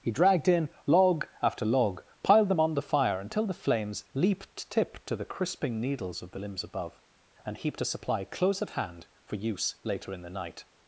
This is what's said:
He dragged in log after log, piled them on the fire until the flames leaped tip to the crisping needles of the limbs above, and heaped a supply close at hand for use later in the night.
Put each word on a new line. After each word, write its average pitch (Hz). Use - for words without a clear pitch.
He 117
dragged 165
in 170
log 175
after 120
log, 110
piled 214
them 180
on 160
the 151
fire 113
until 202
the 190
flames 107
leaped -
tip -
to -
the 101
crisping -
needles 117
of 90
the -
limbs 98
above, -
and 107
heaped -
a 127
supply 110
close 190
at 185
hand 87
for -
use 104
later 101
in 90
the 87
night. 90